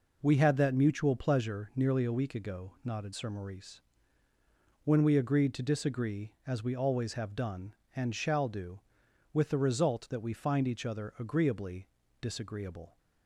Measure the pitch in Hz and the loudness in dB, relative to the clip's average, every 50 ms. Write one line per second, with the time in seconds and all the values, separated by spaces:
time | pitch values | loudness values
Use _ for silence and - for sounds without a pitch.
0 | _ _ _ _ - 143 147 131 156 151 139 131 143 135 131 131 139 156 139 - | _ _ _ _ 4 4 6 6 6 6 6 6 2 4 4 6 4 4 4 4
1 | - 143 131 - - 156 143 131 113 113 104 101 104 - _ 127 131 135 131 131 | 0 0 0 2 2 2 2 2 2 -2 -6 -6 -8 -6 _ 0 2 2 2 2
2 | 123 120 117 127 139 139 - 113 95 101 95 90 92 92 - _ _ 120 113 107 | 2 0 0 0 -2 -2 -4 -8 -6 -6 -8 -8 -10 -12 -16 _ _ -6 -6 -6
3 | 101 101 98 - - 113 101 101 98 98 98 95 - - - - _ _ _ _ | -6 -8 -10 -8 -8 -6 -6 -6 -8 -8 -10 -12 -14 -18 -20 -20 _ _ _ _
4 | _ _ _ _ _ _ _ _ _ _ _ _ _ _ _ _ _ 147 151 151 | _ _ _ _ _ _ _ _ _ _ _ _ _ _ _ _ _ 4 4 6
5 | 151 151 147 143 127 117 139 147 143 135 127 - 127 139 151 - - 151 123 123 | 6 6 4 4 4 4 4 4 4 2 0 -4 -2 -2 -2 0 -2 -4 -2 -2
6 | 120 110 101 101 104 107 _ _ _ 135 127 113 110 123 127 123 131 139 127 123 | -4 -4 -4 -8 -10 -12 _ _ _ -6 -6 -4 -2 -4 -2 0 0 0 0 0
7 | 117 107 - 123 110 101 104 120 127 110 95 92 92 107 - _ _ _ _ 131 | -2 -4 -4 -6 -6 -6 -4 -6 -4 -4 -6 -8 -10 -12 -16 _ _ _ _ -4
8 | 127 120 110 - - 160 151 147 143 120 104 101 90 87 90 101 _ _ _ _ | -4 -2 -2 -2 -2 0 0 0 0 -2 -4 -6 -8 -8 -12 -16 _ _ _ _
9 | _ _ _ _ _ _ - 151 147 - - 139 139 135 120 120 170 151 120 113 | _ _ _ _ _ _ 0 0 2 2 2 2 2 2 2 2 2 2 2 -2
10 | - - 131 117 104 117 110 - - 147 143 139 135 127 117 - - 120 110 107 | -6 -8 -8 -6 -4 -6 -6 -2 -2 0 2 2 2 0 -2 -4 -4 -6 -6 -6
11 | 104 110 _ - 120 107 143 160 165 139 113 95 98 92 90 92 98 _ _ _ | -8 -10 _ -10 -10 -2 0 2 2 2 0 -2 -6 -8 -8 -10 -14 _ _ _
12 | _ _ _ _ - 117 - - 113 95 107 104 101 92 87 90 82 - _ _ | _ _ _ _ -8 -6 -6 -6 -8 -8 -8 -8 -8 -8 -10 -12 -16 -18 _ _
13 | _ _ _ _ _ | _ _ _ _ _